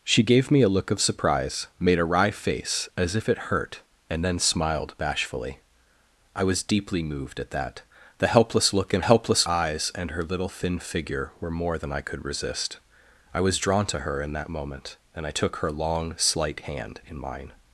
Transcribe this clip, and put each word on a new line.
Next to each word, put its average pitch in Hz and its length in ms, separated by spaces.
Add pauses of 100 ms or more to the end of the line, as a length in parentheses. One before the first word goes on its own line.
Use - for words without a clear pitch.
She - 200
gave 123 280
me 143 100
a 110 80
look 95 220
of 104 100
surprise, - 640 (120)
made 87 200
a 85 60
wry 90 260
face - 680
as 90 180
if 110 140
it - 200
hurt, - 320 (280)
and 82 160
then 90 140
smiled 80 580
bashfully. 67 640 (760)
I 95 80
was 95 200
deeply 101 400
moved 71 360
at - 120
that; 67 320 (340)
the - 80
helpless - 480
look 98 220
in 90 60
helpless - 480
eyes 82 460
and 87 180
her 85 120
little 90 260
thin 90 300
figure 69 600
were 85 120
more 82 260
than 73 160
I 71 80
could 67 240
resist; - 540 (560)
I 85 60
was 95 180
drawn 98 260
to - 140
her 69 200
in 73 140
that 76 160
moment, 71 480 (160)
and 78 140
I 76 40
took - 260
her 82 140
long, 82 460
slight 78 440
hand - 440
in 80 120
mine. 65 340 (220)